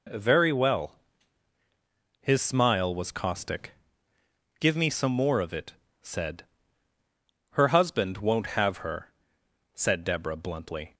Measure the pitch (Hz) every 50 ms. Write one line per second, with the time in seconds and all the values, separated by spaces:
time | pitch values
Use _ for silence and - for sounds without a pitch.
0 | _ - - 107 101 117 135 170 170 165 147 127 131 135 123 87 76 - - _
1 | _ _ _ _ _ _ _ _ _ _ _ _ _ _ _ _ _ _ _ _
2 | _ _ _ _ _ - 135 131 - - 131 127 123 120 110 92 92 90 90 87
3 | 87 - - - - 92 87 - - - 87 - - - - _ _ _ _ _
4 | _ _ _ _ _ _ _ _ _ _ _ _ - 156 156 165 165 156 - -
5 | - 131 127 123 131 143 135 107 90 82 98 78 - - - _ _ _ _ _
6 | _ - - - 82 78 85 - - _ _ _ _ _ _ _ _ _ _ _
7 | _ _ _ _ _ _ _ _ _ _ - - 143 135 - 170 185 165 - 120
8 | 98 95 92 92 104 107 113 113 107 - - 110 104 101 92 - - 82 80 80
9 | - _ _ _ _ _ _ _ _ _ _ _ _ _ _ - - 113 98 87
10 | 85 90 87 85 80 80 78 80 - 90 82 80 78 - 82 78 76 - _